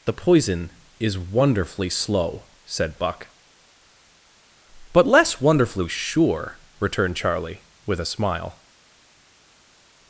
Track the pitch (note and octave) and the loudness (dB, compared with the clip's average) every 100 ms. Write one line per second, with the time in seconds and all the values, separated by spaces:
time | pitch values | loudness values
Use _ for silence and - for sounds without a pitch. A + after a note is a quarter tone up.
0 | - - - E3+ G#2+ F2 E2+ - - _ | -6 -4 2 4 2 -4 -6 -14 -20 _
1 | A2 F#2+ F2+ A2 C#3 G#2 E2+ - F#2 - | -4 -4 -4 2 2 2 -2 -4 -4 -4
2 | - G2+ E2+ - - - - - D#2+ D2+ | -2 0 -2 -6 -18 -20 -12 -4 -4 -2
3 | F2 - - _ _ _ _ _ _ _ | -6 -6 -16 _ _ _ _ _ _ _
4 | _ _ _ _ _ _ _ - - - | _ _ _ _ _ _ _ -20 2 4
5 | G#3 C4+ E4 - C3+ D#3 A#2+ F#2+ F2 - | 6 6 4 2 4 4 2 0 -4 -4
6 | - D#3 D#3 D#2+ D#2+ - - - G2+ - | -2 2 2 0 -8 -14 -20 -4 -4 0
7 | F#2 F2 F#2+ E2+ E2 E2+ _ _ - F2+ | -2 0 -2 -2 -6 -12 _ _ -6 -4
8 | E2 - G#2 E2+ F2 - _ _ _ _ | -4 -2 -2 -2 -8 -14 _ _ _ _
9 | _ _ _ _ _ _ _ _ _ _ | _ _ _ _ _ _ _ _ _ _